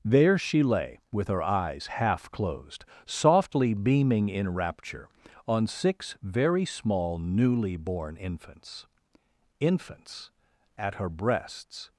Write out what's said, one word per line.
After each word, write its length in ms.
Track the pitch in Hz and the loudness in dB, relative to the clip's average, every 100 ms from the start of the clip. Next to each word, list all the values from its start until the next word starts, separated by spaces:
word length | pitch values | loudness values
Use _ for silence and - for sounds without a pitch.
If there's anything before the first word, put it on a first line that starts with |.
There 360 | 107 131 165 196 | 4 6 6 4
she 240 | - 151 | 2 2
lay 360 | 139 101 65 - _ | 4 2 -2 -10 _
with 180 | 104 101 | -4 -2
her 160 | 95 | -2
eyes 440 | 82 98 85 71 - | 0 0 -2 -6 -10
half 460 | - 113 90 - | -2 0 -2 -6
closed, 540 | - 98 65 69 - - - - | -4 -4 -4 -12 -20 -20 -20 -12
softly 640 | - 156 180 190 143 127 | 2 4 4 2 0 2
beaming 560 | 101 107 139 135 110 101 | 2 2 4 4 4 2
in 240 | 95 95 | 0 -2
rapture 560 | 90 87 - - - - _ - - - | -2 -4 -6 -14 -16 -16 _ -20 -14 -2
on 180 | 113 110 | 0 0
six 520 | - 185 190 - - | 0 -2 -2 -10 -10
very 440 | 98 113 147 180 190 | -4 0 2 2 -2
small, 520 | - 113 95 87 85 | -2 0 0 0 -2
newly 600 | 85 98 123 123 101 87 | 0 4 4 2 0 -4
born 380 | 82 90 78 | -4 -4 -6
infants 720 | 85 92 85 - - - - - _ _ _ _ _ _ _ | -8 -8 -8 -10 -20 -18 -20 -20 _ _ _ _ _ _ _
infants 680 | 151 185 - - - - - _ _ _ _ - | 2 2 -2 -18 -16 -16 -18 _ _ _ _ -6
at 200 | 101 - | -6 -4
her 120 | 95 | -6
breasts. 840 | 80 107 110 - - - - - | -2 0 0 -4 -18 -18 -18 -18